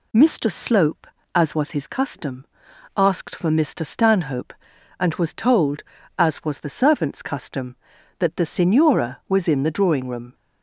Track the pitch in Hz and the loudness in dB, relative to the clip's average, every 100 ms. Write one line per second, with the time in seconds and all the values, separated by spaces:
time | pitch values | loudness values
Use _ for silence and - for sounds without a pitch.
0 | _ 214 311 - 208 - - 226 151 - | _ 4 4 4 -2 -2 0 2 2 -2
1 | - _ _ 175 160 156 143 147 - - | -20 _ _ 0 0 0 -2 -4 -6 -4
2 | 269 - 143 127 - _ _ - - - | -4 -4 -8 -10 -16 _ _ -20 -8 0
3 | 196 185 - - 165 160 151 - 156 - | 0 0 -8 -6 0 0 0 -4 -8 0
4 | 226 208 143 127 - - _ _ _ _ | 2 2 0 -6 -8 -18 _ _ _ _
5 | 180 - 165 - 240 240 143 147 - - | -2 0 -4 -2 2 2 2 -2 -12 -20
6 | - - 165 - 156 143 - - - - | -14 0 0 0 -6 -6 -8 0 2 2
7 | 147 - - 139 - 139 127 - _ _ | -2 -6 -8 -8 -6 -8 -8 -12 _ _
8 | _ _ 170 - 160 - 180 226 330 196 | _ _ -2 0 -2 2 2 4 4 2
9 | 123 - _ 190 170 139 147 160 190 143 | -2 -6 _ 0 2 0 0 0 0 0
10 | 127 120 120 _ _ _ | -2 -8 -10 _ _ _